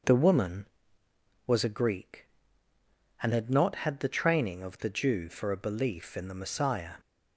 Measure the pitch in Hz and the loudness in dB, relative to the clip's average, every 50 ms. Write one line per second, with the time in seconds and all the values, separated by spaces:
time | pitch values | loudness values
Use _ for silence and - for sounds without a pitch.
0 | _ - 127 123 147 185 185 135 98 87 87 98 101 _ _ _ _ _ _ _ | _ 6 4 6 6 6 6 6 2 0 -4 -8 -12 _ _ _ _ _ _ _
1 | _ _ _ _ _ _ _ _ _ - 123 113 123 117 104 - 123 117 98 90 | _ _ _ _ _ _ _ _ _ 2 2 2 2 -2 0 0 0 0 0 -2
2 | - _ - - - _ _ _ _ _ _ _ _ _ _ _ _ _ _ _ | -8 _ -20 -20 -20 _ _ _ _ _ _ _ _ _ _ _ _ _ _ _
3 | _ _ _ _ - 113 113 117 110 117 131 139 165 196 - - - 156 139 135 | _ _ _ _ -2 0 0 0 0 2 4 4 4 2 0 -4 -4 -4 -4 -2
4 | - 131 - - - 170 165 160 127 98 87 90 92 92 - - - 107 95 - | -4 -4 -2 2 2 2 4 4 0 -2 -4 -6 -8 -10 -8 -4 -6 -4 -2 0
5 | - 135 117 92 85 82 - - - 101 98 92 - 110 104 110 131 127 92 82 | 0 2 2 0 -2 -8 -8 -6 -2 -2 -2 -2 -2 -4 -2 -2 -2 -2 -4 -6
6 | - - - 92 90 92 95 95 95 - - - 147 139 123 95 85 85 90 - | -12 -10 -10 -8 -8 -8 -8 -8 -8 -8 -4 -2 -2 -2 -2 -4 -6 -10 -14 -18
7 | _ _ _ _ _ _ _ | _ _ _ _ _ _ _